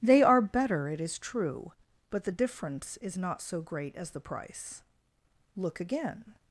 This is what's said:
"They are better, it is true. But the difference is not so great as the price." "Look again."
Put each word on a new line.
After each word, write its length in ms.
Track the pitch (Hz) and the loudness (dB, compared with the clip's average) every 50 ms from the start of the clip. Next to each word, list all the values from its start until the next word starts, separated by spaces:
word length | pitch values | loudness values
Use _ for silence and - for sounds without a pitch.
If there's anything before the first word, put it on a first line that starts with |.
"They 220 | 233 226 262 277 277 | 8 8 8 10 10
are 180 | - 254 254 | 8 8 6
better, 480 | 220 196 - 247 269 247 190 151 143 143 | 4 2 0 0 0 2 0 -2 -2 -4
it 100 | 156 151 | -4 -4
is 200 | 160 165 - - | -6 -6 -6 -10
true. 540 | - - - 240 190 147 - - - 170 - _ _ _ _ _ _ _ | -12 -6 -4 -2 -2 -2 -2 -6 -10 -14 -16 _ _ _ _ _ _ _
But 160 | - 202 - | -6 -4 -4
the 60 | 196 | -4
difference 680 | 180 180 247 247 - - - - 139 139 - - - - | 0 0 0 0 0 -8 -8 -8 -8 -8 -10 -12 -12 -10
is 180 | - 190 175 | -10 -8 -6
not 240 | 185 185 180 156 - | -4 -4 -4 -4 -6
so 200 | - - 185 170 | -6 -6 -6 -6
great 340 | 160 - 170 151 143 139 - | -6 -6 -6 -6 -6 -8 -8
as 140 | - 175 156 | -10 -12 -10
the 100 | - 139 | -10 -12
price." 640 | - - 147 107 - - - - - - - - _ _ _ _ _ _ _ _ _ _ _ _ _ _ _ | -10 -8 -8 -8 -8 -12 -14 -14 -14 -14 -16 -18 _ _ _ _ _ _ _ _ _ _ _ _ _ _ _
"Look 260 | 196 185 165 - - | -4 -4 -4 -4 -4
again." 540 | 180 175 247 311 320 226 - 220 - - - _ _ _ | -4 -4 -2 -2 -2 -4 -6 -8 -16 -20 -20 _ _ _